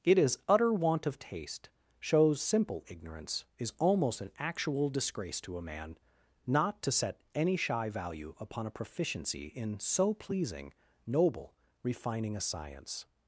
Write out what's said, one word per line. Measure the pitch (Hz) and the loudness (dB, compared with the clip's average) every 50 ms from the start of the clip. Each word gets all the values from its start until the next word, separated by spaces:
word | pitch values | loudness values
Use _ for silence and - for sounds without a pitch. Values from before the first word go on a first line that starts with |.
| _ | _
It | 170 185 | 8 8
is | 190 156 127 - - _ | 8 8 4 2 0 _
utter | - 196 214 233 233 226 | 4 6 6 6 4 4
want | 185 165 160 160 160 - | 4 4 2 2 2 0
of | 151 135 - | -2 -4 -4
taste, | - - - 85 76 - - - - - _ _ _ _ _ _ | -12 -10 -8 -8 -8 -8 -12 -14 -14 -20 _ _ _ _ _ _
shows | - - 165 156 156 156 147 135 | 0 4 6 8 8 8 6 2
simple | - - - 220 208 - 98 80 - | 0 2 4 4 2 2 -2 -8 -8
ignorance, | - 87 82 80 82 80 80 80 - - - - _ _ _ | -10 -14 -12 -10 -10 -10 -10 -8 -6 -8 -8 -8 _ _ _
is | 120 110 - _ | -6 -6 -2 _
almost | 160 180 202 196 156 120 110 - | 2 4 4 4 2 2 0 -2
an | 104 98 _ - | -8 -10 _ -6
actual | 139 165 165 - - 156 143 139 147 143 | -6 -4 -4 -2 -2 -2 0 0 0 0
disgrace | 135 139 - - - 117 98 85 - - | 0 -2 -2 -2 -4 -6 -6 -6 -6 -8
to | - - 90 | -8 -6 -6
a | 87 | -6
man, | 87 82 76 78 78 80 80 _ _ _ _ _ _ _ _ _ _ | -6 -6 -8 -8 -8 -10 -12 _ _ _ _ _ _ _ _ _ _
not | 120 127 147 165 202 208 _ | 0 2 2 2 0 -4 _
to | - 151 | -4 -2
set | - - - 98 - _ _ _ _ | 0 0 -2 -2 -6 _ _ _ _
any | 147 160 180 190 | 0 0 0 0
shy | 170 - - 127 117 113 110 | 0 -2 -2 -2 -2 -2 -4
value | 104 104 90 87 82 78 76 78 - - | -4 -4 -6 -6 -6 -8 -10 -12 -10 -12
upon | 113 - - 117 110 | -14 -10 -8 -6 -6
a | 107 | -6
proficiency | - - 92 - - - 165 - - - - - - - 73 | -6 -8 -10 -8 -4 -4 -4 -4 -4 -6 -6 -6 -6 -6 -8
in | - - 127 113 107 104 101 | -10 -8 -6 -6 -6 -6 -6
so | - - - - 185 208 214 | -4 -2 0 2 2 0 0
pleasing, | 214 - - 196 190 175 110 85 71 69 69 - _ _ _ _ _ _ | -4 -6 -6 -2 -2 -2 -4 -4 -10 -12 -12 -16 _ _ _ _ _ _
noble, | 117 120 156 180 165 - - - - _ _ _ _ _ _ | -2 2 4 4 4 2 -2 -12 -14 _ _ _ _ _ _
refining | - 123 120 - - 120 113 113 110 107 107 | -4 -4 -4 -2 -4 -4 -2 -2 -4 -4 -4
a | 101 | -4
science. | - - - 85 76 73 69 69 - - - - - _ _ _ _ | -4 -4 -6 -6 -8 -10 -12 -14 -12 -12 -12 -12 -12 _ _ _ _